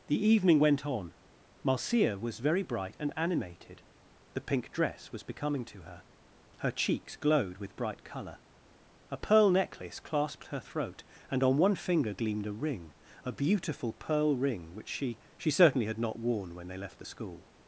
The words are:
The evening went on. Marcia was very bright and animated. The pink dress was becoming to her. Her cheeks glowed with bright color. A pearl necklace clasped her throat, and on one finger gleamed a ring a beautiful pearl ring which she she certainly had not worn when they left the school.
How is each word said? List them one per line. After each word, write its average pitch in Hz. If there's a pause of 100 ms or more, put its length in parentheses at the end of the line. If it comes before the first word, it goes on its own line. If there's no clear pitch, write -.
The 202
evening 185
went 147
on. 104 (500)
Marcia 131
was 107
very 160
bright 98
and 143
animated. 151 (500)
The 135
pink 131
dress -
was 113
becoming 143
to 95
her. 87 (560)
Her 131
cheeks -
glowed 123
with 101
bright 110
color. 95 (680)
A -
pearl 214
necklace 175
clasped -
her 135
throat, - (260)
and 127
on 131
one 190
finger 151
gleamed 107
a 104
ring 107 (320)
a 127
beautiful 143
pearl 151
ring 101
which 104
she 120 (180)
she -
certainly 139
had 110
not 113
worn 107
when 87
they 92
left 95
the 92
school. 90 (180)